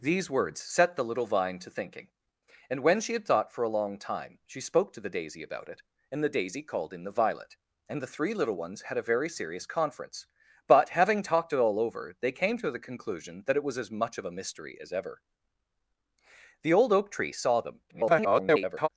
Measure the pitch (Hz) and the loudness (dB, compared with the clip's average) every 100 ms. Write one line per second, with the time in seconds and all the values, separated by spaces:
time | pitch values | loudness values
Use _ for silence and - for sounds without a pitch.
0 | 127 185 175 135 90 - - - 175 175 | 0 0 0 0 0 -4 -4 4 4 2
1 | 117 113 113 104 92 90 - - 95 - | -4 -2 0 2 2 -4 -10 -10 -10 -12
2 | - _ _ _ _ - _ 135 135 208 | -20 _ _ _ _ -20 _ 2 4 4
3 | 214 233 - 120 - - 117 107 104 101 | 0 -6 2 2 2 -2 0 2 0 -4
4 | - 98 65 - _ - - 165 202 - | -6 -6 -8 -18 _ -14 0 0 0 -6
5 | 98 90 80 80 76 62 78 - _ _ | -6 -6 -6 -12 -10 -10 -12 -18 _ _
6 | _ 147 151 127 92 123 151 101 78 90 | _ -4 0 0 -2 -8 -6 -6 -4 -8
7 | 92 101 110 82 - - _ _ _ 139 | -4 2 2 0 -12 -20 _ _ _ -8
8 | 127 - 165 220 123 90 85 104 - 123 | -8 -4 -4 -2 -2 -2 -6 -10 -6 -6
9 | 113 117 160 - 82 90 - - 151 - | 0 -2 -2 -6 -8 -8 -6 -2 -2 -4
10 | - - - _ _ _ - 143 - 165 | -14 -14 -20 _ _ _ 8 8 8 2
11 | 185 208 - 165 165 139 113 104 113 - | 4 2 0 0 0 2 2 2 -2 -4
12 | 69 90 127 127 190 240 175 120 - 120 | -12 -4 -4 0 -2 0 -4 -6 -10 -10
13 | - 87 85 90 104 139 143 127 101 107 | -8 -8 -8 -8 -2 0 0 -6 -6 -4
14 | 113 - 95 90 92 - 73 - 76 90 | -4 -4 -8 -8 -10 -12 -16 -14 -6 -6
15 | 90 - _ _ _ _ _ _ _ _ | -6 -14 _ _ _ _ _ _ _ _
16 | _ _ _ - - _ 156 175 247 196 | _ _ _ -20 -20 _ 4 4 6 4
17 | 202 - 76 - 135 120 78 - _ - | 2 -6 -6 -2 2 2 0 -14 _ -2
18 | 113 - 214 208 190 - - - 156 | 4 4 6 2 4 4 2 -2 -2